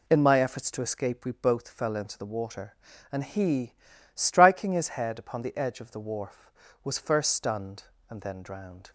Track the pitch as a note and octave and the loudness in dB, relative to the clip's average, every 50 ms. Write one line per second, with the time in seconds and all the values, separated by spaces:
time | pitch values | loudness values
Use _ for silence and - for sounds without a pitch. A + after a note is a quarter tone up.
0 | _ _ E3 D3+ C#3+ C#3 C#3 C3 C3 B2+ - C#3 - - - - B2 - - - | _ _ 4 6 6 6 6 6 4 0 -2 -8 -10 -8 -6 -6 -6 -6 -4 -4
1 | C#3 B2 A#2+ - - B2+ A#2+ _ - B2+ A#2+ A#2 - - - - B2+ A2+ G#2+ G#2 | -2 -4 -4 -4 -8 -10 -8 _ 2 2 2 2 -2 -16 -8 -6 -4 -4 -2 -4
2 | G2+ G2 - _ A2 G#2 A2 A2+ A2+ A2+ - G2 G2 G#2 _ _ _ - - - | -6 -8 -10 _ -12 -8 -6 -6 -6 -6 -8 -12 -12 -14 _ _ _ -20 -20 -20
3 | - _ - C#3 C#3 - - G#3 G3+ F3 D3 C3 B2 A2+ _ _ _ - - - | -14 _ -6 -6 -6 -4 -2 -2 0 0 0 0 -2 -6 _ _ _ -20 -20 -20
4 | - _ _ - - - - F#3 F3+ F#3 F#3+ - - G3 F#3 F3 D#3 - - - | -20 _ _ -4 -4 2 8 10 10 10 10 4 -4 -2 -2 -2 -2 -4 -4 -4
5 | A#2 A2+ A2 A2 - - - A#2+ A#2 B2 - - C#3 B2+ A#2+ - A#2 A#2 - G#2+ | -4 -4 -4 -8 -12 -10 -8 -6 -6 -6 -4 -4 -4 -4 -6 -8 -16 -12 -12 -12
6 | G#2+ G#2+ A2 G#2 G2+ - - - - _ _ _ - - - _ _ C#3+ C3 - | -8 -6 -6 -6 -8 -10 -12 -20 -20 _ _ _ -20 -20 -20 _ _ -8 -8 -6
7 | - - D#3 D3+ C#3+ - - - - B2+ A2 G#2 G2 G2 G2 - - - _ _ | -2 0 0 2 2 0 -4 -2 -2 -2 -2 -2 -6 -10 -12 -16 -20 -20 _ _
8 | _ _ A#2 G#2 - G2+ F#2+ F#2 F#2 - G2 F#2+ F#2+ F#2 F2+ F#2 F#2+ - | _ _ -14 -8 -8 -8 -8 -8 -10 -12 -12 -12 -12 -16 -18 -18 -20 -20